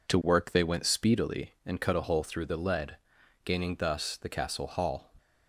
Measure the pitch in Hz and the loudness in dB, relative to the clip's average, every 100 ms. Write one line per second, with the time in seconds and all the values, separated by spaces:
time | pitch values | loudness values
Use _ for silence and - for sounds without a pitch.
0 | - 92 87 85 - 90 85 85 - - | 2 2 4 2 4 2 2 0 0 2
1 | 110 110 80 - - _ - 90 - 85 | 4 4 2 -4 -8 _ -8 -2 0 0
2 | 80 82 76 - 78 82 92 85 71 - | 2 0 0 -6 -4 -2 0 -2 -4 -12
3 | _ _ _ _ - 90 90 87 85 73 | _ _ _ _ -2 -2 0 -2 -2 -2
4 | - - - - 67 - 71 - 87 67 | -4 -8 -8 -4 -4 -4 -6 -2 -2 -4
5 | - - _ _ | -12 -20 _ _